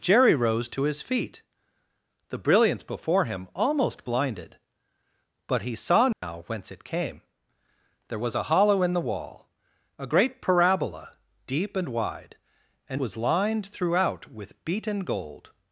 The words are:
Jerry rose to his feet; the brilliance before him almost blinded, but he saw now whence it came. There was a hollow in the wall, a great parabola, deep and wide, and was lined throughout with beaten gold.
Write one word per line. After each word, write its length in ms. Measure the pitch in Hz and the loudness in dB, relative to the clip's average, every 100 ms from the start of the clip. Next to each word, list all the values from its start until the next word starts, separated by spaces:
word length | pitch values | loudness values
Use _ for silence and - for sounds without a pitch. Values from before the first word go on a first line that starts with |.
Jerry 320 | - 220 254 | 4 6 6
rose 340 | 143 117 113 120 | 4 4 2 -2
to 120 | - | -2
his 220 | 147 143 | -2 -2
feet; 400 | - 254 131 - _ _ _ _ _ _ _ _ _ | -4 -4 -4 -10 _ _ _ _ _ _ _ _ _
the 100 | 117 | -4
brilliance 420 | 113 190 220 113 | 4 4 4 0
before 440 | - 107 - 185 | -6 -6 0 2
him 220 | 131 95 92 | 2 -4 -6
almost 540 | 165 247 302 160 - | -2 0 2 0 -2
blinded, 520 | - 120 139 95 82 - _ _ _ _ _ _ _ _ | -2 0 0 -4 -12 -20 _ _ _ _ _ _ _ _
but 180 | - 123 | -2 -2
he 120 | 110 | 0
saw 320 | 113 - 185 254 | -6 2 4 4
now 360 | - 85 85 | 0 -6 -10
whence 280 | - 113 - | -6 -8 -8
it 140 | 92 | -16
came. 360 | - 170 139 76 _ _ _ _ _ _ _ _ _ | -6 -4 -4 -8 _ _ _ _ _ _ _ _ _
There 100 | 110 | -4
was 160 | 117 | -2
a 140 | 117 107 | -2 2
hollow 340 | 165 208 202 | 4 4 4
in 120 | 180 | 2
the 100 | 180 | 0
wall, 460 | 135 92 73 - _ _ _ _ _ - | -2 -4 -6 -14 _ _ _ _ _ -12
a 100 | 131 | 0
great 340 | 156 254 - | 2 2 -2
parabola, 760 | - 175 175 190 117 80 78 _ _ _ - | 0 4 4 2 -2 -6 -16 _ _ _ -6
deep 280 | 135 196 | -4 -2
and 140 | 196 160 | -4 -2
wide, 480 | 113 98 80 82 - _ _ _ _ _ | -2 -2 -4 -16 -20 _ _ _ _ _
and 140 | 135 | -4
was 200 | 120 113 | -4 -2
lined 500 | 120 170 208 220 196 | 0 0 0 -2 -6
throughout 640 | - 175 175 170 92 - | -4 0 2 0 -4 -12
with 320 | 110 98 - | -12 -12 -10
beaten 380 | - 202 214 202 | -6 -4 -2 -4
gold. 500 | 185 104 78 73 - _ _ | -2 -4 -4 -14 -18 _ _